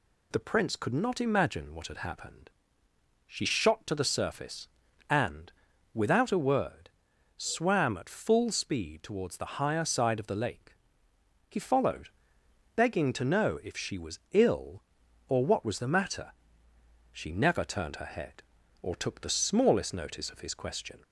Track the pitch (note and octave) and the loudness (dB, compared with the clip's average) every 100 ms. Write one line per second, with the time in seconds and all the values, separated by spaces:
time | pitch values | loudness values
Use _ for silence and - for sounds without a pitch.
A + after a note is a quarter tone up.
0 | _ _ _ A#2+ - A#3 F#3 - - C3 | _ _ _ -6 0 0 0 -2 -2 0
1 | A#3 B3 A#3+ G#3 D3+ - C#2+ D#2+ - D2+ | -2 -2 2 4 2 0 -8 -12 -12 -8
2 | E2+ - - - - _ _ _ _ _ | -8 -8 -14 -18 -20 _ _ _ _ _
3 | _ _ _ - G#2 - G#3+ A3 - D3 | _ _ _ -6 -2 4 4 4 -2 -2
4 | C3+ - F2 - C2 - - _ _ _ | 0 0 -2 -4 -12 -12 -16 _ _ _
5 | - D3 G#2+ D2 F2 _ _ _ _ A2+ | 0 2 2 -4 -16 _ _ _ _ -2
6 | G#2 F#3+ B3+ F#3+ C3+ C3+ E2 - - _ | 2 4 4 2 2 2 0 -8 -20 _
7 | _ _ _ - - - E3+ G3 C#3 F2+ | _ _ _ -10 -6 -2 2 2 2 0
8 | - - - A3+ A#3+ - - C#3 D#2 D#2 | -8 -10 2 4 4 -2 -2 -4 -4 -10
9 | - G2+ F2+ - - - C#3+ D#3+ D#3 - | -10 -6 -6 -8 -8 -2 0 0 0 2
10 | A#2 A2 A2 G2+ A#2 - - _ _ _ | 2 2 -2 -4 -4 -6 -20 _ _ _
11 | _ _ _ _ _ G#3 - C4 F#3 C2 | _ _ _ _ _ -10 0 2 2 -2
12 | - _ _ _ _ _ _ - A#3+ G3+ | -12 _ _ _ _ _ _ 2 2 4
13 | C#3 - C3 F#3+ F3 D#2+ G#2 - - F#2+ | 2 2 2 2 2 -2 -8 -10 -8 -8
14 | D#2+ - _ G3 A#3 D#2+ C2+ - _ _ | -8 -12 _ 6 6 4 -6 -16 _ _
15 | _ _ _ C3 C3+ G#3+ A2+ - B2 F3 | _ _ _ 0 4 2 2 -4 0 0
16 | F#3+ - - _ _ _ _ _ _ _ | 0 -8 -12 _ _ _ _ _ _ _
17 | _ - - E2+ D3+ E3 F2 G2+ D#2 - | _ -12 -6 0 2 2 -2 -4 -6 -8
18 | D#2 - C#2 - _ _ _ _ F#2+ E2 | -10 -10 -10 -14 _ _ _ _ -6 -4
19 | A#2+ - - - - G#3+ B3+ A2 - F#2 | -4 -6 -4 -2 2 4 6 4 0 -6
20 | E2 - - - - - F2 - - - | -8 -8 -10 -10 -12 -8 -8 -8 -12 -16
21 | _ | _